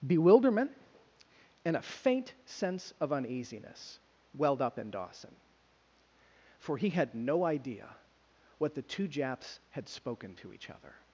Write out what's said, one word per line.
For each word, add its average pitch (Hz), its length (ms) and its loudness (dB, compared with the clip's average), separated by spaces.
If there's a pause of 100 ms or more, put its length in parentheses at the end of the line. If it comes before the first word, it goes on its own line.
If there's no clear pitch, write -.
Bewilderment 208 640 8 (920)
and 165 140 0
a - 40 -2
faint - 520 -2 (120)
sense - 560 -6
of 143 100 0
uneasiness 120 880 -6 (340)
welled 139 280 2
up 127 160 0
in 110 120 -8
Dawson, 95 460 -10 (1200)
for 147 200 -4
he 185 120 2
had 151 240 0
no 139 300 2
idea 131 520 -4 (640)
what 151 180 -2
the 135 60 -6
two 196 260 -4
Japs 139 520 -6 (120)
had 131 180 -10
spoken 104 460 -10
to 98 200 -16
each - 180 -16
other. - 260 -20 (180)